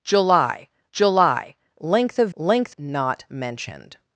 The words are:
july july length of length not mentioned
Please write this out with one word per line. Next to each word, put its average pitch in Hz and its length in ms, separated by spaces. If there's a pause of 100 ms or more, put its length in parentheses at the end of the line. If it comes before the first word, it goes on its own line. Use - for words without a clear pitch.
july 185 640 (240)
july 185 640 (240)
length 226 400
of 226 160
length 226 400
not 139 540
mentioned 120 680 (200)